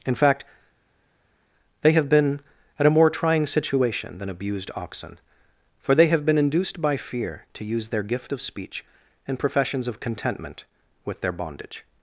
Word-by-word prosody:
In 130 - 0
fact, 140 0 +4 1.4
they 155 - +7
have 160 -3 +3
been 145 -2 +4 0.4
at 145 - +4
a - - +9
more 160 +1 +7
trying 160 -2 +1
situation 130 - 0
than 100 0 -7
abused 95 +1 -6
oxen, - - -8 0.6
for 135 - +3
they 165 +3 +8
have 155 -2 +1
been 155 -1 +4
induced 165 +4 +1
by 150 -2 +2
fear 125 -1 -6
to - - -10
use 110 +1 -3
their 105 -2 -1
gift 120 +6 -5
of 135 - -2
speech - - -5 0.4
in 135 - -2
professions 135 -2 0
of 120 -2 -6
contentment 115 -4 -5 0.4
with - - -7
their 90 - -1
bondage. 85 -5 -10
135 Hz, 165 wpm, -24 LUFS, 110-150 Hz, 1.4 s, a